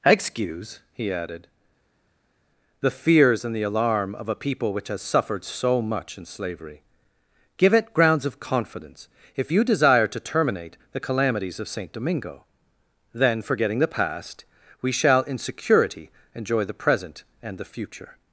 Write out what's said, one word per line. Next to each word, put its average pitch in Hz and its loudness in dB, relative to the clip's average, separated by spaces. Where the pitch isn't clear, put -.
Excuse," 107 0
he 104 -4
added, 85 -8
"the 139 2
fears 135 4
and 113 -4
the 110 -2
alarm 104 0
of 104 -8
a 107 -2
people 123 -4
which 101 -6
has 101 -6
suffered - -2
so 127 0
much 110 -6
in 92 -16
slavery. 82 -10
Give 185 6
it 220 2
grounds 160 4
of 139 -6
confidence 80 -6
if 135 -4
you 202 4
desire 135 6
to 113 -6
terminate 101 -2
the 131 -4
calamities 120 0
of 107 -6
Saint 92 -8
Domingo; 113 -6
then, 117 2
forgetting 110 -2
the 160 2
past, - -6
we 127 -2
shall 131 4
in 135 -6
security 120 0
enjoy 113 -2
the 98 -8
present 92 -2
and 98 -10
the - -10
future." - -12